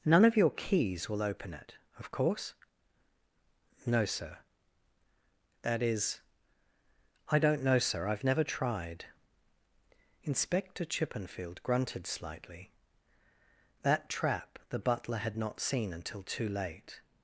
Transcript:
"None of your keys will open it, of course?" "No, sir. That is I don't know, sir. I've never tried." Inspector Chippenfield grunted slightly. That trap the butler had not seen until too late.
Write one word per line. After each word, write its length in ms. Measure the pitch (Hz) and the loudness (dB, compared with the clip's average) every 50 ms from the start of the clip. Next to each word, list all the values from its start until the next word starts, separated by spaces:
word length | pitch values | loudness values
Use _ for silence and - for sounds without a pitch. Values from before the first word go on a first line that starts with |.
| _ | _
"None 220 | 156 160 180 214 | 8 8 10 10
of 100 | 233 226 | 8 8
your 140 | 220 185 143 | 8 6 6
keys 600 | - - - - 202 175 120 95 92 87 - - | 4 0 -2 2 2 2 2 2 -2 -4 -4 -4
will 120 | 107 104 | -2 0
open 320 | 107 104 98 - - - - | 0 0 -2 -4 -8 -10 -10
it, 220 | - - - - - _ _ _ - | -10 -12 -18 -20 -20 _ _ _ -14
of 100 | 117 - | -12 -10
course?" 460 | - - 127 160 208 - - - - _ - _ _ _ _ _ _ _ _ _ _ _ _ _ _ _ _ _ _ _ _ _ _ _ - | -2 0 2 2 0 -2 -8 -12 -14 _ -20 _ _ _ _ _ _ _ _ _ _ _ _ _ _ _ _ _ _ _ _ _ _ _ -2
"No, 180 | 120 120 117 107 | 2 2 2 2
sir. 360 | 98 - - 85 78 85 - _ _ _ _ _ _ _ _ _ _ _ _ _ _ _ _ _ _ _ _ _ _ _ _ | 0 -2 -6 -8 -10 -12 -18 _ _ _ _ _ _ _ _ _ _ _ _ _ _ _ _ _ _ _ _ _ _ _ _
That 220 | - 123 117 113 120 | -2 -2 0 2 2
is 380 | 117 113 107 98 - - - _ _ _ _ _ _ _ _ _ _ _ _ _ _ _ _ _ _ _ _ _ - | 0 0 0 -2 -4 -6 -8 _ _ _ _ _ _ _ _ _ _ _ _ _ _ _ _ _ _ _ _ _ 0
I 80 | 151 | 2
don't 240 | 151 151 151 151 - | 4 4 4 2 4
know, 160 | 131 135 131 | 4 4 4
sir. 300 | 123 - - - 90 87 | 4 4 0 -2 -2 0
I've 160 | 101 107 101 - | -2 -2 2 2
never 200 | 131 131 156 147 | 2 2 2 0
tried." 640 | - - - 143 123 113 95 82 85 85 87 - - - _ _ _ _ _ _ _ _ _ _ _ _ _ _ _ _ _ _ _ _ _ - | 0 -2 -2 -2 -2 -2 -2 -4 -6 -8 -10 -14 -16 -18 _ _ _ _ _ _ _ _ _ _ _ _ _ _ _ _ _ _ _ _ _ -6
Inspector 600 | 156 135 - - - 170 190 202 - - - 175 | -4 -2 -2 -2 0 -2 -2 -2 -6 -8 -8 -6
Chippenfield 760 | - - - 160 - - 113 - - - - 92 85 90 - | -6 -2 -4 -4 -4 -4 -8 -8 -8 -8 -10 -10 -10 -10 -8
grunted 460 | - - 123 127 131 - - 95 87 | -2 0 0 2 0 -2 -4 -10 -8
slightly. 640 | - - - 87 80 78 - - - 85 87 92 - _ _ _ _ _ _ _ _ _ _ _ _ _ _ _ _ _ _ _ _ _ _ - | -8 -10 -8 -8 -10 -10 -12 -14 -16 -16 -16 -16 -18 _ _ _ _ _ _ _ _ _ _ _ _ _ _ _ _ _ _ _ _ _ _ 0
That 260 | 139 147 156 - - | 0 0 0 -2 -8
trap 480 | - - - 147 117 90 - _ _ - - _ | -6 -2 0 0 -2 -2 -6 _ _ -20 -12 _
the 100 | - 113 | -8 -2
butler 380 | - 123 120 120 - - 117 | 0 0 -2 0 -2 -6 -6
had 200 | 110 101 117 104 | -4 -4 -4 -4
not 240 | 113 110 110 - - | -4 -6 -6 -6 -6
seen 320 | - - - 127 110 98 | -6 -4 -2 -2 -4 -4
until 300 | 85 82 87 - - 101 | -6 -8 -10 -10 -10 -10
too 260 | 95 - - - 117 | -10 -10 -6 -4 -4
late. 540 | 104 101 101 95 87 80 - _ - - - _ _ _ _ | -2 -2 -2 -4 -4 -8 -12 _ -20 -20 -20 _ _ _ _